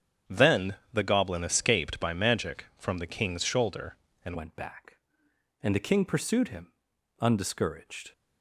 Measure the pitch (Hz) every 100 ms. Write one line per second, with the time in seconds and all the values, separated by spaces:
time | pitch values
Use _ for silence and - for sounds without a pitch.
0 | _ _ _ 95 147 120 95 - _ 110
1 | 98 101 95 87 85 - - 104 73 -
2 | 87 85 110 113 78 69 - _ - 90
3 | 85 - 101 87 - 127 113 - - -
4 | _ _ - 82 80 - 78 - - _
5 | _ _ _ _ _ _ 107 101 - 101
6 | 185 - - 233 240 90 85 _ _ _
7 | _ _ 117 110 92 - 87 80 - -
8 | - _ _ _